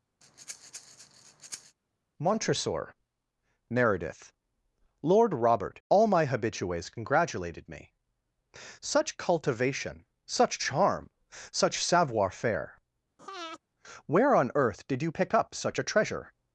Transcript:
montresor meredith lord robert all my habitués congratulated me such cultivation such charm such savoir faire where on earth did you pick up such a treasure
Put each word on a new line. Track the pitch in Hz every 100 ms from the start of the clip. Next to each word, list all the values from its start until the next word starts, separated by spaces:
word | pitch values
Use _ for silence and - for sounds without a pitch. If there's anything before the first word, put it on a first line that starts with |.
| _ _ _ _ - - - - - - - _ - _ - - - _ _ _ _ _
montresor | 156 220 - 143 - 82 - _ _ _ _ _ _ _ _
meredith | 117 120 92 80 - - _ _ _ _ _ _ _
lord | 147 202 226
robert | 143 117 117 87 - _
all | 185 220
my | 180
habitués | 147 123 110 - 95 87 -
congratulated | - 110 143 170 107 87 82 82
me | 73 - _ _ _ _ _ _ - - -
such | - 285 311 -
cultivation | - 170 - 113 127 135 - 69 _ _
such | - - 233 -
charm | - 139 185 85 67 _ _ - -
such | - 185 -
savoir | - 175 156 110 95
faire | - 120 87 - - _ _ _ _ - 381 330 330 _ _ - -
where | - 156 269
on | 202 127
earth | 147 123 101 -
did | 131
you | 165
pick | - 185
up | - -
such | - 113 -
a |
treasure | - 208 196 80 - _ _